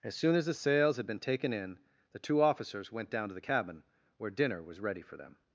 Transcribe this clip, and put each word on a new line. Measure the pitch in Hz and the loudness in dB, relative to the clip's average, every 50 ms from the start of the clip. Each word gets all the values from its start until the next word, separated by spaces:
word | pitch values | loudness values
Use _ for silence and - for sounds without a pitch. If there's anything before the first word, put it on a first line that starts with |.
| - | -8
As | 104 - | -8 -4
soon | - - 160 165 | 2 4 4 4
as | 175 151 | 4 4
the | 165 151 | 0 -4
sails | - - 143 143 147 147 151 143 | 0 2 4 4 6 6 4 4
had | 127 107 | 0 -2
been | 107 110 101 | -4 -6 -4
taken | - 131 131 127 - 131 117 | -2 -2 -2 0 0 -2 -2
in, | 104 95 92 92 - _ _ _ _ _ _ | -2 -4 -6 -10 -14 _ _ _ _ _ _
the | - - | -18 -12
two | - - 151 147 | -2 2 4 6
officers | 151 151 143 - 143 - - 101 95 - | 6 6 4 2 -4 -8 -8 -8 -8 -6
went | 110 113 107 - | -6 -8 -6 -4
down | - 113 107 101 | -4 -4 -4 -4
to | 92 | -6
the | 92 | -8
cabin, | - - 139 127 101 87 85 - - _ _ _ _ _ _ | -2 0 0 0 0 -2 -8 -14 -16 _ _ _ _ _ _
where | _ 110 104 | _ -8 -6
dinner | 95 113 147 131 101 82 | 0 0 0 0 0 -4
was | 82 82 82 90 | -8 -10 -10 -4
ready | 104 104 95 87 | -4 -4 -4 -4
for | 80 - 78 | -8 -12 -14
them. | 73 73 69 - _ _ _ | -14 -14 -16 -18 _ _ _